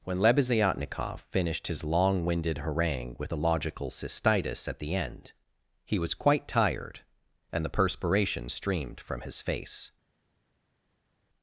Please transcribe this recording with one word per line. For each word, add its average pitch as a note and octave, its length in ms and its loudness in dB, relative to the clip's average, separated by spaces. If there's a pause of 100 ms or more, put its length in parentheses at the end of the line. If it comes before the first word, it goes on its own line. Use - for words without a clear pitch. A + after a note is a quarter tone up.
When F#2 160 -2
Lebeziatnikov A2+ 1000 2
finished E2+ 480 0
his D#2+ 160 -2
long F2 420 4
winded E2 340 0
harangue C#2+ 600 -2
with C#2+ 120 -4
the D#2+ 80 -2
logical D#2 540 0
cystitis - 760 0
at - 100 -6
the D2+ 160 -4
end, B1+ 380 -4 (520)
he G2+ 140 0
was E2+ 160 0
quite D3 320 2
tired, C2 540 0 (500)
and E2 140 0
the - 100 -4
perspiration F#2 760 0
streamed D#2 520 -4
from B1 200 -6
his - 200 -4
face. - 500 -4 (1500)